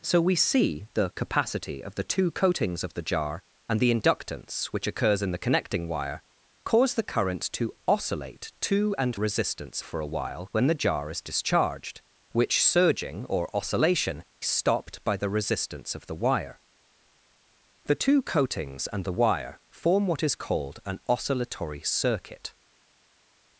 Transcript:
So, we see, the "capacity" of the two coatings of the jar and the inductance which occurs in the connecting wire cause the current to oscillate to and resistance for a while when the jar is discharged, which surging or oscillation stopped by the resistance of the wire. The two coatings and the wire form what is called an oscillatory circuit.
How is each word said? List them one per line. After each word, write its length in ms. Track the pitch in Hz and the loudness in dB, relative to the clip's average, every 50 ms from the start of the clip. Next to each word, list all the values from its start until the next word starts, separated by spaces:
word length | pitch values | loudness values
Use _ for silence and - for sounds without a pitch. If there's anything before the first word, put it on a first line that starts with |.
| - | 0
So, 160 | - - 175 | 2 2 4
we 160 | 170 180 185 | 4 4 2
see, 500 | 165 - - - 269 202 101 76 78 101 - _ | 2 2 2 4 4 4 4 2 -2 -8 -2 _
the 160 | 113 98 90 | 0 0 0
"capacity" 720 | _ - - - - 147 139 - - 101 - - 71 67 - | _ -4 -4 0 0 0 0 0 -4 -6 -6 -6 -8 -8 -8
of 100 | - - | -8 -6
the 100 | - 95 | -6 -4
two 280 | - - - 190 175 | -2 0 2 2 0
coatings 520 | - - - 185 175 - 120 92 87 85 - | 2 2 2 2 2 2 0 -2 0 -4 -6
of 120 | 87 - | -6 -6
the 80 | 87 80 | -6 -4
jar 400 | - 90 80 76 76 78 87 _ _ _ _ _ - | -2 0 0 0 -2 -4 -8 _ _ _ _ _ -2
and 100 | 113 107 | 2 2
the 140 | 127 120 117 | 4 4 2
inductance 720 | 113 - 160 - - - - - 65 - - - - - | 4 4 2 2 2 -4 -8 -8 -10 -8 -10 -8 -8 -6
which 200 | - - 101 - | -4 -4 -2 -2
occurs 340 | 104 - - 127 110 104 95 | -2 -2 2 4 4 4 4
in 100 | 101 95 | 2 0
the 120 | 87 87 - | -2 -2 0
connecting 440 | 117 143 160 - - 110 87 85 | 0 0 0 0 -2 -4 -4 -2
wire 360 | 82 82 73 71 71 71 - _ _ _ _ _ _ _ _ _ | -2 -2 -2 -2 -4 -6 -8 _ _ _ _ _ _ _ _ _
cause 320 | - - 226 262 254 - | 2 4 4 4 4 2
the 140 | - 214 - | -4 -4 0
current 420 | - 120 101 92 92 87 - - - | 0 2 2 2 0 -2 -4 -6 -2
to 220 | - 120 107 - _ _ | -2 -2 -4 -4 _ _
oscillate 640 | - 196 208 - - 101 76 71 65 - - - - _ _ | 2 2 2 2 -4 -4 -4 -4 -8 -10 -12 -14 -16 _ _
to 340 | - - 196 202 208 214 202 | -2 0 2 2 2 2 0
and 180 | - 131 123 117 | 0 0 0 0
resistance 680 | 98 107 107 - - 101 - - - 76 62 - - | 0 -2 0 0 0 -2 -2 -4 -6 -10 -10 -10 -10
for 200 | - - - 80 | -10 -4 -4 -4
a 60 | 78 | -2
while 420 | 76 76 73 67 65 65 78 92 - | -2 -2 -2 -2 -4 -6 -8 -10 -2
when 160 | - 107 120 | 2 2 4
the 140 | 143 165 - | 4 2 2
jar 300 | - 101 80 73 73 76 | 2 0 0 0 -2 -4
is 120 | 78 - | -8 -8
discharged, 800 | _ - - - - - 175 170 131 85 71 71 - - - - _ _ _ _ _ _ | _ -6 -6 -4 -2 2 2 2 2 2 -2 -6 -10 -14 -14 -16 _ _ _ _ _ _
which 320 | - 117 120 - - - | 2 2 2 2 2 2
surging 640 | - - - 175 180 175 127 - 76 69 76 95 123 | 2 4 4 6 4 4 4 0 -4 -6 -6 -8 -4
or 280 | - - 90 82 - - | -2 0 0 0 0 -2
oscillation 680 | 101 - - - 101 139 175 185 - - - 76 73 - _ _ _ | -4 -2 0 0 2 2 2 2 2 0 -2 -4 -6 -10 _ _ _
stopped 640 | - - - - - 143 117 123 - - - - _ | -6 -4 -4 0 0 2 0 0 -2 -8 -18 -6 _
by 100 | 113 101 | -2 -2
the 140 | 98 104 98 | 0 -2 0
resistance 680 | 101 107 104 - 113 - - - - 71 - - - | 0 0 0 0 -2 -2 -2 -8 -8 -10 -8 -8 -10
of 120 | 76 - | -10 -8
the 80 | - 82 | -8 -6
wire. 440 | 82 107 127 135 101 76 65 64 - _ _ _ _ _ _ _ _ _ _ _ _ _ _ _ _ _ _ _ _ _ _ _ _ _ | -2 0 0 0 0 -2 -6 -12 -16 _ _ _ _ _ _ _ _ _ _ _ _ _ _ _ _ _ _ _ _ _ _ _ _ _
The 100 | - 143 | 0 0
two 280 | - - 262 285 277 | 2 4 4 4 4
coatings 680 | - - - 160 139 - - 95 76 69 67 67 - - | 2 2 2 2 2 2 0 -4 -4 -6 -6 -8 -8 -4
and 140 | - 98 87 | -2 -2 -2
the 80 | 95 | 0
wire 460 | 90 98 120 113 95 73 62 64 - - _ _ | 2 2 4 4 2 0 -2 -8 -12 -16 _ _
form 380 | - - - 165 185 202 208 | -20 -2 2 2 2 4 2
what 160 | 185 165 - | 0 0 0
is 120 | 160 147 - | 0 -2 -2
called 440 | _ - - 92 80 71 69 71 - _ | _ -2 -2 0 0 0 -4 -8 -10 _
an 120 | 98 95 - _ | -6 -6 -6 _
oscillatory 720 | - 123 - - - 139 127 123 - - - 92 76 76 73 | 0 0 0 0 -2 -2 -2 -2 -4 -4 -6 -6 -6 -6 -6
circuit. 760 | - - - - - 127 113 95 - - - - - - _ _ _ _ _ _ _ _ _ _ _ _ _ _ _ _ _ _ _ _ _ | -6 -4 -4 0 0 0 0 -2 -4 -12 -18 -14 -16 -16 _ _ _ _ _ _ _ _ _ _ _ _ _ _ _ _ _ _ _ _ _